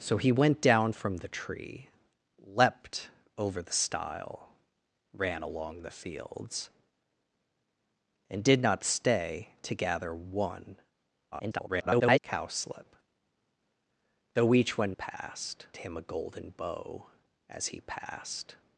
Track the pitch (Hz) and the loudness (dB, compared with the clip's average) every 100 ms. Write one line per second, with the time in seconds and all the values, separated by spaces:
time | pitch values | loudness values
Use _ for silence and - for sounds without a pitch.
0 | - 107 131 120 151 143 135 113 110 - | 0 4 4 6 6 6 6 6 4 0
1 | 104 90 - - - 92 - - 135 _ | -4 -4 -6 -10 -8 -8 -10 -14 -16 _
2 | _ _ _ _ - 101 123 - - - | _ _ _ _ -6 6 6 6 -12 -12
3 | - _ _ - 104 90 85 - - 80 | -12 _ _ -2 -2 -2 -4 -2 -2 -2
4 | 80 82 90 - - _ _ _ _ _ | -4 -6 -8 -12 -16 _ _ _ _ _
5 | _ 98 95 82 76 80 80 85 85 - | _ -4 -2 -2 -6 -6 -6 -8 -12 -10
6 | - 73 - - 107 - - _ _ _ | -10 -10 -10 -10 -8 -8 -10 _ _ _
7 | _ _ _ _ _ _ _ _ _ _ | _ _ _ _ _ _ _ _ _ _
8 | _ _ _ 98 113 131 120 95 - - | _ _ _ 0 4 6 4 2 0 0
9 | 131 107 82 80 - _ - 104 92 85 | 2 2 0 -6 -10 _ -8 -2 0 -2
10 | 87 85 90 98 95 92 90 95 _ _ | -4 -8 -6 -2 -2 -4 -14 -20 _ _
11 | _ _ _ 71 107 - - 92 - 120 | _ _ _ -8 -6 -6 -2 -2 4 4
12 | 120 110 - 87 80 - - - - _ | 6 4 2 -6 -4 -8 -8 -12 -16 _
13 | _ _ _ _ _ _ _ _ _ _ | _ _ _ _ _ _ _ _ _ _
14 | _ _ _ - 117 123 117 - 101 95 | _ _ _ 4 6 6 6 0 -2 -2
15 | - - - - - - - - 95 82 | -10 -10 -12 -10 -12 -12 -16 -14 -10 -10
16 | 82 82 82 - 90 87 87 80 - 87 | -6 -6 -6 -10 -14 -8 -6 -6 -8 -12
17 | - _ _ _ _ - - 50 - - | -14 _ _ _ _ -8 -8 -8 -10 -10
18 | - - - - - - _ | -10 -12 -10 -12 -12 -20 _